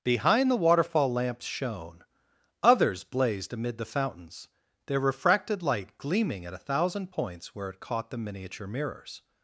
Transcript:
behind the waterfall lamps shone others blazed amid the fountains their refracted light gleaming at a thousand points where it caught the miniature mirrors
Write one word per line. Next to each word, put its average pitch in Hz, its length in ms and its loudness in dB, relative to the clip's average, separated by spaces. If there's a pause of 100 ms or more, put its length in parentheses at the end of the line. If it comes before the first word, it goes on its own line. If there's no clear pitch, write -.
behind 175 460 4
the 262 60 4
waterfall 165 560 4
lamps 123 340 -2
shone 87 580 -8 (600)
others 185 400 4
blazed 113 500 -2
amid 117 240 -4
the 117 80 -6
fountains 87 600 -6 (400)
their 139 120 0
refracted 175 640 2
light 120 380 -2
gleaming 143 460 0
at 87 80 -6
a 90 60 -8
thousand 175 520 -2
points 90 440 -6
where 98 160 -6
it 92 100 -12
caught 113 300 -4
the 120 80 -6
miniature 98 500 -6
mirrors 127 540 -8 (220)